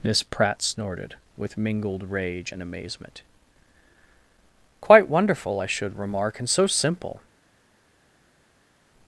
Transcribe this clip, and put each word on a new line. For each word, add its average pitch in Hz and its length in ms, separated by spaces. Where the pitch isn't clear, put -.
Miss 107 200
Pratt - 400
snorted 98 500
with 101 220
mingled 104 520
rage 90 420
and 90 100
amazement." 87 600
Quite 202 280
wonderful, 147 500
I 95 100
should 98 300
remark, 101 420
and 123 100
so 190 180
simple. - 540